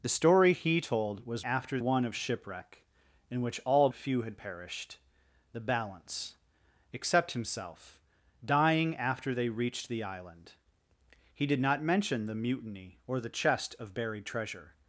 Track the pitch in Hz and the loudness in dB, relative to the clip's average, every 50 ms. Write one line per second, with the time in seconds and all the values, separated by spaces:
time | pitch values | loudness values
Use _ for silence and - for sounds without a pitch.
0 | - 123 - - - 160 180 190 185 180 180 - - 165 165 151 - - 120 110 | -2 -2 0 4 6 8 8 10 8 6 6 4 2 2 2 2 2 0 0 0
1 | 107 104 104 101 120 117 117 117 101 123 123 131 - - 139 127 117 127 131 131 | 0 0 -4 -6 -6 -6 -6 -4 -2 0 0 0 0 -2 -4 -2 0 2 2 2
2 | 123 117 104 - - - 120 110 - 101 92 90 - _ - - _ _ _ _ | 2 0 -4 -6 -4 -4 -4 -4 -4 -10 -10 -10 -12 _ -20 -20 _ _ _ _
3 | _ _ _ _ _ _ 123 123 120 120 - - - 127 135 143 143 135 123 - | _ _ _ _ _ _ -4 -2 -2 -2 -4 -4 0 4 6 6 6 6 4 -2
4 | - 135 131 123 110 113 98 - - 101 90 87 90 87 - - - - - _ | -4 -2 0 0 -2 -4 -8 -10 -10 -10 -10 -10 -10 -10 -10 -12 -12 -14 -18 _
5 | _ _ _ _ _ _ _ _ _ _ - 117 110 113 123 117 113 101 95 87 | _ _ _ _ _ _ _ _ _ _ -10 -6 -2 0 0 0 0 -4 -10 -14
6 | _ - - - - - - _ _ _ _ _ _ _ _ _ _ _ - - | _ -12 -10 -10 -10 -12 -14 _ _ _ _ _ _ _ _ _ _ _ -12 -8
7 | - - - 175 170 - - 127 110 - - 113 95 85 85 - - - - _ | -2 4 4 4 2 2 -6 -6 -6 -6 -8 -8 -8 -10 -14 -16 -20 -20 -20 _
8 | _ _ _ _ _ _ _ _ 123 113 143 147 156 160 160 160 165 160 160 - | _ _ _ _ _ _ _ _ -2 2 4 4 6 6 4 4 2 0 -2 -2
9 | 120 127 131 - - 139 127 120 120 120 110 113 120 123 120 - - - 120 113 | -2 -2 -2 -2 -2 -2 -2 0 -2 -2 0 -2 -2 -2 -2 -6 -8 -6 -6 -6
10 | 107 98 95 92 90 87 82 85 85 - - _ _ _ _ _ _ _ _ _ | -4 -6 -8 -10 -12 -14 -18 -18 -20 -20 -20 _ _ _ _ _ _ _ _ _
11 | _ _ - _ _ _ _ - 143 143 143 131 131 135 143 147 151 160 175 202 | _ _ -20 _ _ _ _ -4 0 2 2 2 4 2 2 2 2 2 2 2
12 | 202 - 139 117 107 107 107 110 113 120 131 127 113 113 101 95 92 90 - _ | 2 0 -2 -2 -2 -4 -4 -2 -2 -2 -2 -2 -4 -10 -12 -12 -14 -16 -18 _
13 | _ - 131 127 113 113 - - - 160 131 - - - - - 117 101 95 123 | _ -4 -4 -4 -4 -6 -6 0 2 2 2 2 -2 -10 -10 -12 -12 -8 -6 -4
14 | 117 113 107 104 101 - - 117 110 107 - 92 76 73 _ _ _ | -4 -4 -4 -6 -10 -6 -6 -6 -6 -6 -8 -14 -16 -20 _ _ _